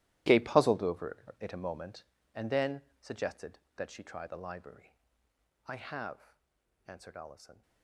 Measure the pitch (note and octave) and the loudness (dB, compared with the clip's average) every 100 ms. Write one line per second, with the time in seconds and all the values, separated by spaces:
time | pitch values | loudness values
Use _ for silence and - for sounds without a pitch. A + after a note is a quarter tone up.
0 | _ _ - A#2+ A#2 D3+ C3 F#2+ F#2 E2 | _ _ 8 8 10 6 8 4 2 -2
1 | D2+ - - - G2+ F2+ F2+ D#2 F2 - | -6 -10 -18 -12 -10 -6 -6 -6 -10 -12
2 | - _ _ A2+ A2+ C3+ C#3 C#3 - _ | -20 _ _ -8 0 2 2 -2 -12 _
3 | - - F#2+ - D#2+ - _ - F2+ - | -12 -4 -4 -4 -14 -14 _ -10 -10 -10
4 | G2 F2 E2+ E2+ F2+ F2+ C#2 - - _ | -12 -12 -10 -10 -8 -10 -12 -20 -20 _
5 | _ _ _ _ _ _ - B2+ - C#3+ | _ _ _ _ _ _ -12 -10 -8 -8
6 | G#2+ - - _ _ _ _ _ - F#2 | -8 -10 -18 _ _ _ _ _ -18 -16
7 | - F2 D#2 C#2 - D#2 _ _ | -14 -14 -14 -16 -20 -20 _ _